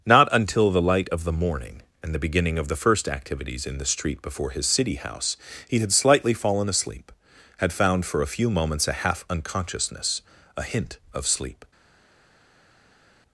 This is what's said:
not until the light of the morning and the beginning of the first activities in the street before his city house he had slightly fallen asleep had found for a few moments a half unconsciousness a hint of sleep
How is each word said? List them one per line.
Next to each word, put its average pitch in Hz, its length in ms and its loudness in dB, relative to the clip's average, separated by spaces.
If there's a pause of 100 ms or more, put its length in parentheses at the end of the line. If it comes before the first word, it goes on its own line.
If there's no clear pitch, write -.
not 131 260 8
until 110 400 4
the 90 100 4
light 92 280 2
of 82 160 -4
the 85 60 0
morning 80 520 -4 (180)
and 80 120 -6
the 76 60 -4
beginning 82 380 0
of 76 100 -4
the 71 80 -2
first 107 340 2
activities 67 580 -8
in 69 120 -8
the 71 80 -6
street - 360 -2
before - 300 -6
his 71 140 -4
city 120 300 0
house - 400 -6 (320)
he 120 120 2
had 107 120 0
slightly 131 400 4
fallen 101 380 0
asleep - 420 -4 (460)
had 90 160 0
found 92 320 2
for 73 160 0
a 71 40 2
few 117 240 -2
moments 80 380 0
a - 60 -2
half - 360 -4
unconsciousness - 920 -4 (340)
a 76 80 -6
hint - 360 -6 (120)
of 65 160 -6
sleep - 380 -4 (1700)